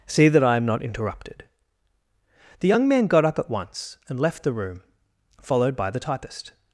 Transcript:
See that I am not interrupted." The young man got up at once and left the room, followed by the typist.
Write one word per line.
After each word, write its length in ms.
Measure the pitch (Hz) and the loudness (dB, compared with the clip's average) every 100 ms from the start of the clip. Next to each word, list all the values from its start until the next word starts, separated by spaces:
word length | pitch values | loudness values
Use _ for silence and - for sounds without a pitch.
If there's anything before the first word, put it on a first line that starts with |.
See 220 | - - 156 | -2 4 4
that 160 | 151 | 6
I 140 | 131 120 | 2 2
am 80 | |
not 160 | 117 110 | 0 -2
interrupted." 640 | 110 107 104 - - - - _ _ _ _ _ _ _ _ _ - - | -4 -6 -8 -8 -16 -20 -20 _ _ _ _ _ _ _ _ _ -20 -2
The 80 | 180 | 2
young 200 | 214 269 | 4 4
man 200 | 269 208 | 4 4
got 180 | 165 | 4
up 140 | 156 - | 4 -2
at 100 | - | -4
once 480 | 107 87 - - - - | -6 -6 -12 -16 -18 -12
and 120 | 127 | -4
left 240 | 156 - | -4 -2
the 100 | 147 | -4
room, 300 | 113 95 90 _ _ _ _ _ _ | -4 -8 -10 _ _ _ _ _ _
followed 340 | - 127 123 | -4 0 0
by 140 | 131 98 | -2 -6
the 100 | 123 | -6
typist. 540 | - 131 - - - _ _ | -6 -8 -8 -16 -18 _ _